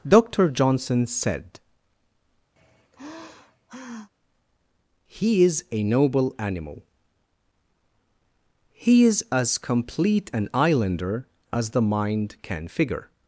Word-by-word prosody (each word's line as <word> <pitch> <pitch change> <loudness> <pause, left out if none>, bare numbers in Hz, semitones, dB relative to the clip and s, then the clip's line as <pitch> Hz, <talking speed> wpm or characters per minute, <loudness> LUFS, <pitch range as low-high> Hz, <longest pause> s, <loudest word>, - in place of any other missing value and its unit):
Doctor 210 -3 +6
Johnson 130 -2 +1
said, 120 +1 -4 3.5
'He 210 -3 +1
is 175 -1 +3
a 110 -2 -3
noble 130 +4 +1
animal. 90 -9 -8 1.9
He 240 +1 +5
is 210 -2 +4
as 125 -2 +1
complete 160 - -1
an 105 -4 -3
islander 115 - 0 0.3
as 115 -2 -3
the 125 0 +1
mind 105 0 -2
can 85 -5 -8
figure. 85 - -4
125 Hz, 85 wpm, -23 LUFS, 105-165 Hz, 3.5 s, Doctor